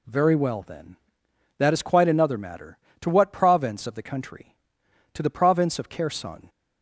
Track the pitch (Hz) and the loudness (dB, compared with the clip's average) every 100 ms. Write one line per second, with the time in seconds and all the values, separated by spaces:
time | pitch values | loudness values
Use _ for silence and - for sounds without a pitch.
0 | - 127 156 160 135 107 87 76 80 90 | -6 0 2 2 0 -4 -12 -18 -18 -20
1 | _ _ _ _ _ _ 143 160 - 175 | _ _ _ _ _ _ 0 0 2 4
2 | 175 160 156 117 95 85 76 - _ _ | 4 4 2 0 -10 -14 -18 -20 _ _
3 | 180 180 196 - 185 175 131 104 - 113 | 0 2 2 2 4 4 0 -6 -10 -12
4 | - 139 - - - _ _ _ _ _ | -10 -10 -10 -18 -20 _ _ _ _ _
5 | _ - 147 - 180 175 175 - - - | _ -6 -6 2 2 4 0 -2 -10 -6
6 | 160 - 95 80 - _ _ _ | -6 -6 -12 -16 -20 _ _ _